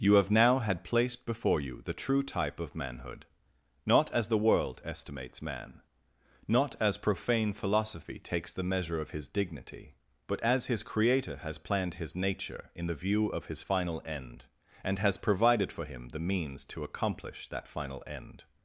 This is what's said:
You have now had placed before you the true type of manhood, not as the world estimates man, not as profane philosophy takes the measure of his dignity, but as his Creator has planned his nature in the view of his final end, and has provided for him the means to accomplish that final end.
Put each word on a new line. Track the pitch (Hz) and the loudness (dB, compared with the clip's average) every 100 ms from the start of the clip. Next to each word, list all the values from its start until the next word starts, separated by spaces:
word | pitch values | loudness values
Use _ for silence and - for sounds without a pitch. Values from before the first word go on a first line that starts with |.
You | 101 | 8
have | 101 92 | 8 8
now | 107 120 131 | 6 6 4
had | 107 90 | 2 -2
placed | - 117 123 - - | 2 2 2 -2 -6
before | 113 101 82 | 0 4 4
you | 69 60 | 2 -6
the | - | -6
true | - - 139 | -4 0 0
type | 139 92 76 - | 0 -2 -2 -2
of | 80 | -6
manhood, | 82 67 62 62 57 - _ _ _ _ _ | -4 -6 -6 -10 -12 -18 _ _ _ _ _
not | - 120 151 | 4 4 6
as | 123 104 | 0 2
the | 110 | 4
world | 110 95 71 64 | 6 6 2 -4
estimates | 80 78 - 69 64 - | -6 -6 -8 -10 -10 -8
man, | 78 64 53 - _ _ _ _ _ _ - | -8 -8 -10 -18 _ _ _ _ _ _ 0
not | 120 143 - | 2 2 0
as | 107 - | 0 2
profane | - 98 - 117 107 | 0 0 0 0 0
philosophy | 98 98 104 107 82 - - | -2 0 0 0 -8 -10 -12
takes | - 87 - | -4 -4 -2
the | - | -4
measure | 90 95 82 82 | 0 -2 0 -4
of | 76 | -4
his | 78 71 | -6 -4
dignity, | 101 95 73 - 52 53 _ _ _ - | -2 -2 -6 -10 -14 -16 _ _ _ -6
but | - | -2
as | 117 131 - | 2 0 0
his | 113 | -2
Creator | - 110 113 135 127 69 | -2 2 4 2 0 -8
has | 80 78 | -6 -8
planned | - 101 90 - | -2 -2 -2 -4
his | 80 92 | -6 -2
nature | 95 95 - - - | -2 -2 -8 -10 -12
in | 82 85 | -6 -4
the | |
view | 78 92 107 107 | -2 0 2 2
of | 85 - | -2 -6
his | 82 | -10
final | - 92 87 80 - | 0 0 0 -4 -6
end, | 76 62 58 - _ _ - | -8 -8 -16 -20 _ _ -8
and | 92 98 | -4 2
has | 101 - | 0 2
provided | - 95 117 120 90 | 0 4 4 4 0
for | - | -4
him | 73 64 62 | -8 -8 -8
the | 76 | -4
means | 85 98 76 67 - | -2 0 -2 -6 -10
to | - | -8
accomplish | 73 - 110 90 - - - | -8 -2 -2 -2 -10 -12 -8
that | 60 - | -10 -6
final | 80 69 67 - | -8 -6 -8 -8
end. | 69 57 - - _ | -10 -10 -16 -20 _